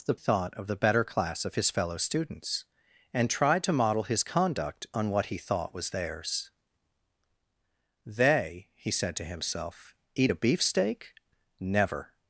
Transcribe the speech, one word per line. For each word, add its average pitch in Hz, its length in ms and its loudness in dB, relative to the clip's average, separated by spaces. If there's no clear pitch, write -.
The 131 100 2
thought 95 400 0
of 98 120 -8
the 101 100 -2
better 110 280 4
class 90 400 -2
of 95 100 -4
his - 160 0
fellow 87 260 -2
students, - 680 -6
and 120 160 2
tried 156 360 2
to 180 80 0
model 110 320 2
his 110 180 0
conduct 156 720 0
on 107 160 0
what 101 160 0
he 92 120 -6
thought 87 360 -4
was 87 160 -6
theirs. 82 600 -6
"They," 113 680 2
he - 160 -4
said 90 260 -2
to - 80 -8
himself, 82 680 -8
"eat 131 180 2
a 120 40 2
beefsteak? 185 800 0
Never." 95 580 0